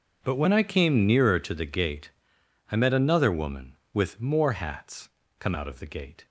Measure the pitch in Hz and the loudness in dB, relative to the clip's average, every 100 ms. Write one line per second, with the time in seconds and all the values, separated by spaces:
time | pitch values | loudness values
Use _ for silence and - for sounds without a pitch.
0 | _ _ - 131 151 208 214 185 170 131 | _ _ -6 0 2 2 2 2 4 4
1 | 101 123 123 90 - 82 80 90 85 73 | 4 4 4 2 -2 -6 -4 -2 -2 -4
2 | - _ _ _ _ _ _ 107 127 131 | -14 _ _ _ _ _ _ 0 2 2
3 | 139 165 127 82 76 69 65 - _ 107 | 2 2 2 0 -4 -6 -12 -20 _ -2
4 | 92 - 123 156 147 107 80 69 - - | -2 -4 -2 0 0 -2 -6 -8 -14 -20
5 | - _ _ _ 101 85 71 67 76 - | -20 _ _ _ -4 -4 -6 -10 -12 -12
6 | 73 - _ | -12 -18 _